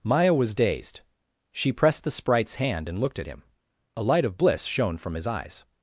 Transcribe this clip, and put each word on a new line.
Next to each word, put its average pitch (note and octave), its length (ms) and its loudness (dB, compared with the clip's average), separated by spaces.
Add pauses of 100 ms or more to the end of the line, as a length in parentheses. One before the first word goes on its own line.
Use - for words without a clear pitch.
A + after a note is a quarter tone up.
Maya E3+ 300 4
was A#2+ 220 2
dazed. F#2+ 460 0 (500)
She - 200 0
pressed - 340 2
the D#3+ 40 -2
sprite's A#2+ 460 0
hand E2+ 340 -4
and F2 80 -6
looked C3 220 -2
at D2 80 -8
him. - 160 -14 (520)
A A2+ 60 -6
light C#3 240 2
of F#2+ 140 -2
bliss C3+ 260 2
shone F#2+ 340 -2
from E2 180 -8
his E2 120 -4
eyes. - 380 -8 (180)